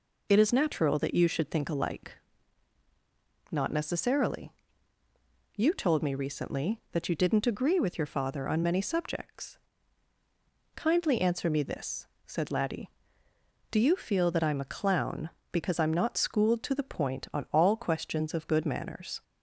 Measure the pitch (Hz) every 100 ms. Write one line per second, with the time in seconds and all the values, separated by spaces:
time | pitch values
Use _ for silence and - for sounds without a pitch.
0 | _ _ _ 202 214 247 302 - 156 143
1 | - 175 170 - 151 156 147 143 - -
2 | - - _ _ _ _ _ _ _ _
3 | _ _ _ _ _ 156 135 151 151 170
4 | 240 285 185 - - _ _ _ _ _
5 | _ _ _ _ _ - 240 - 180 156
6 | 143 135 139 - - 135 156 226 _ 170
7 | - 165 180 214 240 196 269 370 196 -
8 | 147 147 135 139 135 160 170 180 - 330
9 | - - - - - - _ _ _ _
10 | _ _ _ _ _ _ _ - 311 349
11 | 330 262 180 180 175 151 143 - - -
12 | - _ - - 151 139 135 - - _
13 | _ _ _ _ _ _ _ 214 247 370
14 | - 190 175 165 156 143 139 - 196 175
15 | 120 - 165 _ _ 175 - 170 156 165
16 | 226 - - 214 214 226 - 269 262 -
17 | 139 131 - 147 - 151 180 220 - 160
18 | - 156 156 165 - 156 156 127 - -
19 | - - _ _